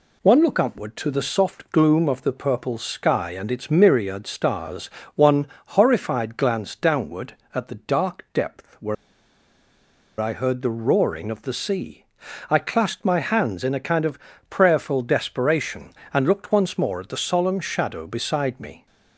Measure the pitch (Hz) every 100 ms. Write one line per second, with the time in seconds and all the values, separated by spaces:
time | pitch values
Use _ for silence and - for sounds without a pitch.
0 | _ _ 180 262 320 - 131 104 107 -
1 | 147 135 131 - 185 - - 160 156 151
2 | 160 127 143 131 147 123 131 117 - -
3 | 165 123 87 92 104 123 - 156 202 131
4 | 98 98 - - 147 98 78 90 - -
5 | - - 147 143 143 - _ - 240 240
6 | - 127 113 - 131 113 101 - 165 147
7 | 78 87 120 - _ 131 123 110 - 135
8 | 180 - _ - 95 - _ _ 107 107
9 | _ _ _ _ _ _ _ _ _ _
10 | _ - 110 107 131 127 123 113 113 196
11 | 135 80 101 110 - - - 196 85 -
12 | _ _ - - - 156 - 233 208 -
13 | 196 180 135 226 143 185 131 135 - 165
14 | 156 135 - - _ - 185 151 - 135
15 | 120 139 - - 127 160 - 92 - -
16 | - 139 135 196 - 208 185 - 131 90
17 | 92 - - 175 180 190 - - 120 87
18 | 82 117 - 151 139 127 73 - _ _
19 | _